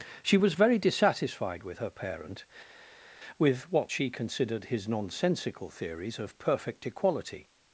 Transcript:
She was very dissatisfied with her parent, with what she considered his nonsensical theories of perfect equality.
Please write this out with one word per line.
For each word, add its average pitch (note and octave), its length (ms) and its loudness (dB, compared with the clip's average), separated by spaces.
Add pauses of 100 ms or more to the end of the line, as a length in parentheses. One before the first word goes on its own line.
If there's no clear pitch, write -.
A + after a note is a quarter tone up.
(240)
She - 140 6
was F#3+ 180 6
very A3 240 6
dissatisfied D3 840 2
with F2+ 160 -10
her G#2+ 120 -4
parent, F2 560 -8 (920)
with C3+ 320 2
what D#3 220 2
she C3+ 180 0
considered A2+ 560 -2
his G#2+ 240 -4
nonsensical A2 800 -2
theories F2 500 -8
of G#2 220 -10
perfect - 480 -2
equality. - 640 -4 (240)